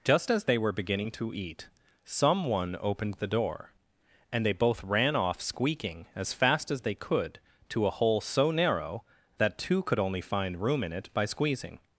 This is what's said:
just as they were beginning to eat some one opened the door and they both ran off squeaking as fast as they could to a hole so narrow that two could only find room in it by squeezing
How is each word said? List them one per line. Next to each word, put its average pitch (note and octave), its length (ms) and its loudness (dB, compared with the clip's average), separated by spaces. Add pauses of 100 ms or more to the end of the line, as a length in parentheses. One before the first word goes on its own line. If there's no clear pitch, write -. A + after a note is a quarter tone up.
just D#3 280 4
as G#3+ 140 0
they B2 120 4
were A2 140 2
beginning G2+ 400 -2
to A2+ 220 -6
eat F2+ 340 -8 (380)
some E3+ 400 2
one F#2 360 0
opened G#2 340 -2
the G#2 120 -4
door G#2+ 460 -2 (580)
and A2+ 140 0
they G#2 80 4
both A#2 300 2
ran A2 320 2
off F#2 280 0
squeaking G#2 720 -4
as G2 180 -4
fast C3+ 360 2
as C#3 120 -4
they G#2 140 -4
could G2 440 -4 (300)
to G#2+ 160 2
a F#2+ 60 2
hole A2+ 280 2
so C#3 320 0
narrow G#2+ 520 0 (340)
that G#2 200 2
two - 260 0
could - 160 0
only F#2+ 220 0
find F#2 400 -2
room B2+ 220 0
in E2+ 80 -4
it F2+ 220 -8
by G#2+ 120 2
squeezing B2+ 540 -4 (200)